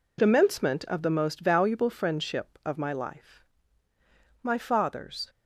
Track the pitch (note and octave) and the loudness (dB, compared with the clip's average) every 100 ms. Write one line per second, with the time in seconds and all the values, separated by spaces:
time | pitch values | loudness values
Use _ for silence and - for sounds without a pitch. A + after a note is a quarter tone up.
0 | _ - G#3+ B3 G4+ - D#3 C3+ - F3+ | _ 2 4 6 4 2 -2 -2 -4 -2
1 | D#3+ D#3+ D#3 - F3 E3+ G3+ A3+ A#3+ - | 0 0 -2 -2 2 2 2 0 -4 -2
2 | F3+ D#3 - C3 - _ D#3 D3 C#3+ C3+ | -2 -2 -4 -6 -8 _ -8 -4 -4 -4
3 | B2 D3+ _ - _ _ _ _ _ _ | -8 -10 _ -20 _ _ _ _ _ _
4 | _ _ _ _ B3 A#3 - A#3 E3 - | _ _ _ _ -4 -4 0 0 0 -4
5 | - - - _ | -12 -12 -12 _